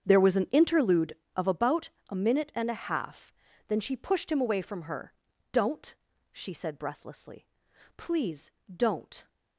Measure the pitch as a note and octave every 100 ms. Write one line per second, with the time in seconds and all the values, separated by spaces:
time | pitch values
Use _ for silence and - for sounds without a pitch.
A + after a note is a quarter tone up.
0 | - G3 F#3+ F#3 F#3+ C#4+ E4 E4 A3 F3
1 | D#3+ - _ - F3+ E3+ A#3+ D#4+ - _
2 | _ F#3+ G#3 C#4 D4 A3+ A#3 A3 - D3+
3 | B2+ - - _ _ _ _ G#3+ - C4
4 | - F#4+ - D4 A#3+ G3+ F3 F#3+ D#3 C#3+
5 | - _ _ _ _ B3+ G#3 D4+ - -
6 | _ _ _ - - E3+ E3 D3 C#3+ D3+
7 | - D3+ - - _ _ _ _ - -
8 | - E4+ G#3+ D3 - _ - F3 A#3 E3+
9 | - - - _ _